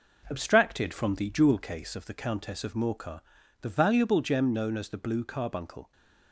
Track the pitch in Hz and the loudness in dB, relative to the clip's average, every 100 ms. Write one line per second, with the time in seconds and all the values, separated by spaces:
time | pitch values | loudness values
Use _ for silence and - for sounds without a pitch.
0 | _ _ - 135 - 214 208 - 98 - | _ _ -10 -8 6 6 6 -2 -4 -2
1 | 107 95 101 127 151 110 - 82 73 - | -2 -2 -2 4 6 6 -2 -10 -8 -10
2 | - 95 127 104 - 98 107 110 117 107 | -10 -8 -6 -6 -6 -8 -6 -2 -2 -2
3 | - 80 _ - _ _ 120 101 175 240 | -8 -12 _ -20 _ _ -6 2 4 4
4 | 233 196 - 135 131 110 110 110 101 104 | 4 2 2 2 2 2 0 -2 -6 -8
5 | 113 113 117 - 117 90 85 - - _ | -4 -4 -4 -6 -4 -6 -8 -14 -18 _
6 | _ _ _ | _ _ _